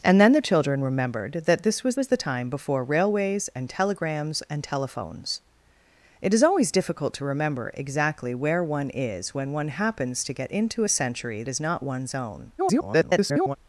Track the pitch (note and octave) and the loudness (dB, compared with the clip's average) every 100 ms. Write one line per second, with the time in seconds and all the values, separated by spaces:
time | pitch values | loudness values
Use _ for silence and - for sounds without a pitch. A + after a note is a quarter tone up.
0 | F3+ F#3+ G#3 D4+ - E3 C#3+ C#3 C3+ C3 | 8 8 8 8 6 2 4 0 0 0
1 | B2+ A2+ G2+ E3 D#3 E3+ G#3+ G#3+ C4 B3 | 0 -2 -6 -2 2 4 2 0 -2 -2
2 | C4 B3 D3+ B2 B2 C#3 - C3+ B2+ D3+ | 0 0 0 -4 -4 -6 -2 -2 2 2
3 | G3+ G#3 G3 G3+ - B2+ B2+ - G3 F#3+ | 2 2 0 -2 -4 -8 -8 0 0 0
4 | D#3+ D3+ D3+ D#3 - D3 - C#3 C3+ - | -2 -2 -4 -6 -6 -8 -4 -4 -4 -6
5 | F2 - - - _ _ _ _ _ _ | -8 -10 -10 -10 _ _ _ _ _ _
6 | _ _ G3 G#3+ D4+ F#4+ G3+ F#3 - E3+ | _ _ 0 4 6 4 2 2 0 -4
7 | C#3+ - C#3 C#3 D3+ C3 G#2 - C#3 C#3 | -4 -4 -4 -2 -2 -2 -6 -8 -4 0
8 | D3+ D3+ B2 B2 D3 E3+ E3 D3 C#3 B2 | 0 -2 -6 -2 0 0 0 -2 -4 -4
9 | B2+ F#2 F#2 C#3 C#3 D3 D3+ C#3 G#3+ - | -4 -4 -8 -6 -4 -4 -4 -2 -4 -2
10 | B2+ B2 - C3 C3 G3+ A3 - G#3 - | -4 -4 -6 -6 -4 -2 -2 0 0 0
11 | B2+ A#2+ B2 G#2+ A#2 C3 D#3 E3+ C#3 B2+ | -2 -4 -6 -6 -6 -4 -2 -2 -4 -6
12 | C3 C3+ A#2 E2+ - - F#4 B3 F#2+ C3 | -6 -6 -8 -10 -14 -4 2 2 4 2
13 | E3+ F3+ G3 D3 F#4 C#3 | 4 2 2 0 0 -2